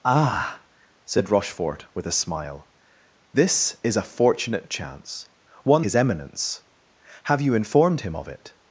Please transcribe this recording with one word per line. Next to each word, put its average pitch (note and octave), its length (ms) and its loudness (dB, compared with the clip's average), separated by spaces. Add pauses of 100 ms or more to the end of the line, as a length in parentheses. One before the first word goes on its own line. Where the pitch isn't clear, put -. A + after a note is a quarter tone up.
"Ah," B2+ 600 0 (420)
said F#2 240 0
Rochefort, F#2 640 0
with F2 140 -6
a E2+ 100 -2
smile; D2 540 -6 (640)
"this - 500 0
is A2+ 120 0
a G#2 60 0
fortunate A#2 680 0
chance, - 600 -12 (360)
one D3+ 220 4
his - 80 -2
Eminence! G#2+ 680 -2 (640)
Have C#3+ 140 2
you C#3 140 2
informed D3+ 460 4
him E2 160 -6
of D#2 120 -8
it?" - 260 -16 (160)